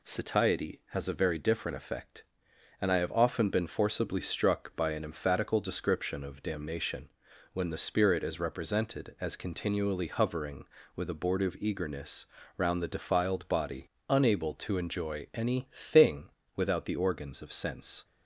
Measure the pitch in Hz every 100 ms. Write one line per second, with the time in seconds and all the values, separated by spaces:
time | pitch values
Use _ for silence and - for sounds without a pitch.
0 | - - - 104 113 87 78 - _ 98
1 | 92 85 92 82 107 113 - 71 - 62
2 | - - _ _ _ _ - _ 95 92
3 | 87 110 123 - 104 92 85 - 104 -
4 | 87 92 - - 101 87 - - 80 78
5 | 78 - 92 92 104 110 95 - - 95
6 | - 76 71 69 78 76 76 82 - 65
7 | - _ _ - - 95 87 80 - -
8 | 104 85 80 82 85 - 82 104 113 -
9 | - - 87 - 90 85 104 104 101 92
10 | 87 - 110 82 73 71 - - - -
11 | 87 78 90 92 95 - 107 101 80 71
12 | 73 - - - - - 90 87 85 87
13 | - 90 90 95 - 85 78 67 67 _
14 | - 135 131 98 80 - - 95 87 92
15 | 80 76 67 - 117 127 - - - 156
16 | 123 71 78 _ _ - 92 87 - 73
17 | 92 80 73 67 73 - 87 123 - -
18 | - _